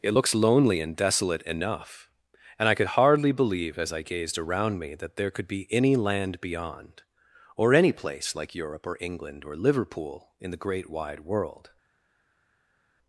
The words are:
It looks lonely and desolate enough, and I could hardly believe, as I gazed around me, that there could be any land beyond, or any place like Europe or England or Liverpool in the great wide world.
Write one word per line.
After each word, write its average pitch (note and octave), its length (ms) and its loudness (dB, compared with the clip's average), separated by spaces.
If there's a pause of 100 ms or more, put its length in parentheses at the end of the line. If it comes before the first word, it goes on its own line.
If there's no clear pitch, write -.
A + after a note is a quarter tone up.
It G#2 120 0
looks B2+ 220 2
lonely A2 440 6
and D#2+ 160 -6
desolate F#2+ 460 0
enough, E2+ 680 -8 (480)
and A2 120 2
I G#2+ 60 4
could G2 240 0
hardly C#3+ 340 6
believe, F#2 440 -2
as E2 140 -4
I D#2+ 100 -6
gazed E2+ 360 -6
around F#2 420 -2
me, D2+ 160 -10
that D#2+ 220 -12
there G2+ 140 -4
could F#2 160 -8
be G2 240 -8
any C3 260 4
land G2+ 420 -2
beyond, E2 640 -10 (540)
or A#2+ 160 6
any E3 180 8
place - 420 -6
like D2+ 220 -8
Europe D#2 320 -8
or F2 140 -6
England D#2+ 420 -10
or D2+ 140 -12
Liverpool F#2+ 800 -2
in F#2+ 120 -10
the F2 120 -10
great F#2+ 260 -6
wide D#2 320 -8
world. F2 500 -6 (1400)